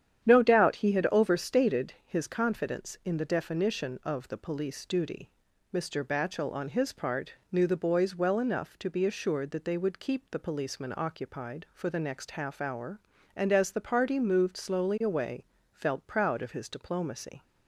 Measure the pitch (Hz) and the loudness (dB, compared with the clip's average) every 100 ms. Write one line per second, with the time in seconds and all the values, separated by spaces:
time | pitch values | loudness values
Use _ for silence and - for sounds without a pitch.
0 | _ _ - 247 240 226 180 - 208 196 | _ _ 6 8 8 8 6 4 2 2
1 | 180 214 214 175 - 254 254 127 143 - | 4 4 4 2 2 2 4 0 -2 -12
2 | _ 175 - - 233 214 135 123 - - | _ -4 -4 -2 -2 -2 -4 -6 -8 -10
3 | 190 165 156 170 - 165 202 - 135 127 | -4 -4 0 -2 -2 -2 -2 -2 -6 -6
4 | 147 139 - 110 - 147 147 - - 180 | -6 -6 -6 -10 -6 -6 -6 -8 -2 -2
5 | 170 - - _ _ _ _ 180 - 151 | -2 -6 -14 _ _ _ _ -6 -4 -6
6 | 135 143 175 - 143 139 139 170 269 - | -2 -2 -2 -2 -4 -4 -4 -2 -2 -2
7 | 139 127 151 - _ 180 175 180 170 175 | -4 -4 -6 -16 _ 0 2 2 2 2
8 | 185 180 180 208 247 180 - _ 190 180 | 2 0 0 2 0 -2 -4 _ -6 0
9 | 190 - 202 147 139 160 170 175 190 - | -2 0 -2 -2 -2 -4 -4 -2 -2 -4
10 | - 262 _ 165 - 147 135 - 131 107 | -4 -4 _ -8 -4 -4 -4 -6 -6 -4
11 | 160 - 131 143 120 143 - - 180 170 | -4 -4 -10 -8 -8 -10 -14 -6 -4 -2
12 | 151 135 - - 143 - 143 120 123 208 | -4 -4 -8 -6 -6 -4 -4 -4 -8 -10
13 | _ _ _ - 196 196 190 214 - 240 | _ _ _ -4 4 4 4 -2 0 2
14 | 254 269 226 185 185 - - 185 185 208 | 2 2 4 4 2 -2 -4 -2 0 0
15 | 220 160 123 123 _ _ _ _ 147 131 | 0 0 -2 -6 _ _ _ _ -2 -2
16 | - 220 190 117 123 127 - 135 - 175 | -2 0 2 0 -4 -8 -10 -14 -6 -4
17 | 165 127 - - _ _ | -4 -6 -12 -16 _ _